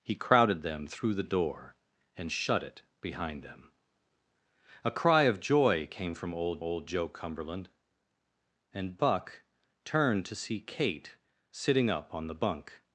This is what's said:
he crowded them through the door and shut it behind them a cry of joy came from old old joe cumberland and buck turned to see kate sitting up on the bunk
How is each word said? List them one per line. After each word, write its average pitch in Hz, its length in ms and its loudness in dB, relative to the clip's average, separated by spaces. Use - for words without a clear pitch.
he 107 120 -4
crowded 113 460 6
them 78 260 -6
through 110 260 -2
the 95 180 -2
door 82 440 -2
and - 160 -8
shut - 320 0
it - 180 -14
behind 82 420 -6
them - 280 -20
a 120 80 2
cry 160 320 4
of 113 160 4
joy 110 500 4
came 87 260 -6
from 87 180 -6
old 85 300 -2
old 85 300 -4
joe 85 200 -2
cumberland 82 600 -8
and 92 240 -6
buck 110 440 0
turned 123 420 2
to 104 100 -10
see 107 240 -6
kate - 560 -4
sitting 131 380 2
up 78 240 -4
on 80 140 -6
the 80 60 -6
bunk 80 460 -4